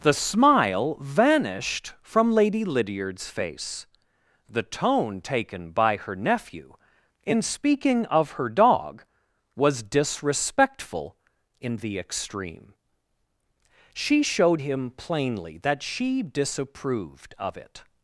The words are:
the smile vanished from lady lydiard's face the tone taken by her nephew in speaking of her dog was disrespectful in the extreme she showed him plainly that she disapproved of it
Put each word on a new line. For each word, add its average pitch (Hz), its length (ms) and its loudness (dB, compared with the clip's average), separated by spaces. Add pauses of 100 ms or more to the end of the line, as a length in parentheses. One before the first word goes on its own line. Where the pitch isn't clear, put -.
the 147 120 4
smile 156 840 2
vanished 147 1000 0
from 226 320 2
lady 214 320 2
lydiard's 98 640 -2
face - 560 -8 (640)
the 113 140 -2
tone 160 580 -2
taken 95 480 -6
by 107 280 2
her 98 180 -8
nephew 95 580 -4 (500)
in 220 200 0
speaking 269 640 0
of 156 240 2
her 123 180 -4
dog 110 560 2 (500)
was 131 280 2
disrespectful - 1300 0 (420)
in 120 180 -4
the 104 220 -4
extreme 92 760 -8 (1200)
she - 300 2
showed 170 380 2
him 135 300 -4
plainly 117 760 -4
that 143 180 0
she 262 400 -4
disapproved 135 1160 -6
of 95 200 -8
it - 260 -20 (200)